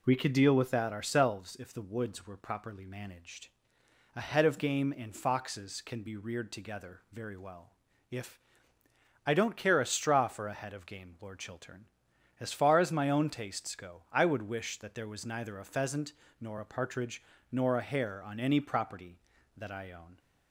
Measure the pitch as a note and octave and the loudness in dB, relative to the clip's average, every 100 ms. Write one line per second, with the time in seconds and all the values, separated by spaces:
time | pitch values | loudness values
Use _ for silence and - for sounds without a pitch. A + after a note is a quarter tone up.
0 | - B2+ D3+ C3 C#3 C3 B2+ A#2+ A2+ G#2 | 4 4 4 6 8 8 4 0 0 -4
1 | - D3+ B2+ G2+ F2+ - A#2+ - F#2 A2+ | 2 4 4 2 -10 -14 -12 -10 -6 -2
2 | A#2 F#2 - G2 - G#2+ A2+ G2 F#2+ G2 | -2 -6 -14 -16 -8 -6 -6 -14 -12 -12
3 | G2+ F2 E2+ - - _ _ _ _ _ | -12 -14 -18 -18 -20 _ _ _ _ _
4 | _ A#2+ - D3 D#3 C#3 C#3+ C#3 C#3 C#3 | _ -12 0 4 4 4 0 2 0 -2
5 | A2 - C3+ B2+ - - G2 - - A#2 | -10 -2 0 0 -2 -10 -10 -12 -10 -10
6 | G#2 G#2 A2 A#2 G#2+ - G2+ G#2 F2+ F2+ | -8 -8 -6 -6 -6 -10 -10 -10 -12 -18
7 | _ G#2 A2 F#2+ F#2+ F2+ E2 _ _ _ | _ -12 -12 -12 -14 -16 -20 _ _ _
8 | _ B2 B2 - _ _ _ _ _ _ | _ -8 -8 -18 _ _ _ _ _ _
9 | _ _ - D3+ A3 - F#3+ E3+ A#2+ - | _ _ 2 4 4 2 4 4 4 0
10 | - C#3+ A#2 - G#2 G2 G#2 G2+ F#2 G2 | 4 4 4 -2 -8 -6 -10 -12 -12 -14
11 | F2+ F2+ G2+ F#2+ - F2 - F#2+ A2+ _ | -14 -14 -14 -12 -12 -14 -18 -20 -20 _
12 | _ _ _ _ A#2 - C#3+ D#3+ F3+ D#3+ | _ _ _ _ -10 4 6 8 6 2
13 | C#3 C#3+ D3+ - G2+ - - - F#2 F2 | 4 4 2 -2 -8 -8 -10 -10 -12 -14
14 | _ C3 F3 C3+ G#2 A2+ - - G#2+ - | _ 4 4 4 0 -4 -6 -10 -10 -8
15 | A2 G#2+ A#2 A2+ A2+ G2 G2+ C#3 C3+ D3 | -8 -8 -6 -6 -6 -8 -4 -2 0 -2
16 | D3 _ _ _ A2 G#2+ G#2 - B2+ B2+ | -6 _ _ _ -8 -8 -6 -2 -2 -2
17 | A#2+ - _ _ _ B2 B2+ B2 G#2+ C#3 | -4 -8 _ _ _ 0 2 2 0 -2
18 | A2+ G2 G2 G#2 C3 D3 C#3+ A#2+ A2 F#2+ | -2 -6 -10 -2 4 4 4 0 0 -8
19 | F2+ F2 _ _ _ - G#2 G2 F#2+ F2 | -14 -20 _ _ _ -12 -10 -8 -10 -14
20 | E2+ F2+ _ _ _ | -18 -20 _ _ _